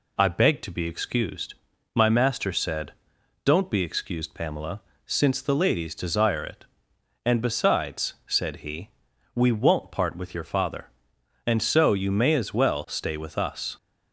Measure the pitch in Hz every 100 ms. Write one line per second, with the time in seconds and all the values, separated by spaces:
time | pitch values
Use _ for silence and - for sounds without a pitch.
0 | _ - 95 87 127 151 - 87 85 -
1 | - 123 98 - - - _ _ _ 117
2 | 110 117 131 127 98 - - 78 76 -
3 | _ _ _ _ - 170 190 101 85 -
4 | - 85 80 - 80 76 78 101 _ _
5 | - - 143 127 - 143 180 95 82 -
6 | 87 95 107 78 78 - - _ _ _
7 | _ _ 120 120 117 - 196 120 76 80
8 | - - - - 85 76 76 78 95 _
9 | _ _ _ 120 123 110 131 190 - -
10 | 87 82 90 85 78 98 90 - - _
11 | _ _ _ _ - 113 - 156 147 101
12 | 98 101 127 151 107 110 127 73 - -
13 | 87 78 78 - 85 - - - _ _
14 | _